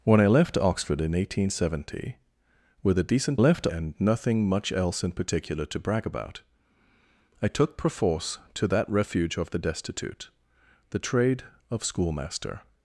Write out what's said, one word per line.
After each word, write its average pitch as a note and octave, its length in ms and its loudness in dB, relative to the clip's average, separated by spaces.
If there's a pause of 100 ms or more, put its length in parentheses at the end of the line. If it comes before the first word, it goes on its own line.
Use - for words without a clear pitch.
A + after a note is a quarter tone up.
When A2 160 6
I G#2 60 8
left B2+ 320 4
Oxford E2+ 420 0
in D#2+ 140 0
eighteen G2 380 0
seventy, - 640 -4 (640)
with F#2+ 160 4
a F2+ 60 2
decent B2+ 340 0
left C#3 320 4
and E2 320 -4
nothing A2 480 2
much F#2+ 240 0
else F#2 320 -2
in F2+ 80 -2
particular D#2+ 540 -4
to - 140 -8
brag G#2 260 -2
about, A#1 360 -8 (1000)
I G#2+ 60 0
took - 320 0
perforce F2 580 -2 (160)
to - 140 -2
that F#2+ 240 0
refuge F#2 460 0
of F2 120 -4
the - 80 -6
destitute, - 720 -6 (600)
the G#2 80 -2
trade B2+ 460 0 (260)
of A2+ 120 -4
schoolmaster. D2 800 -4 (240)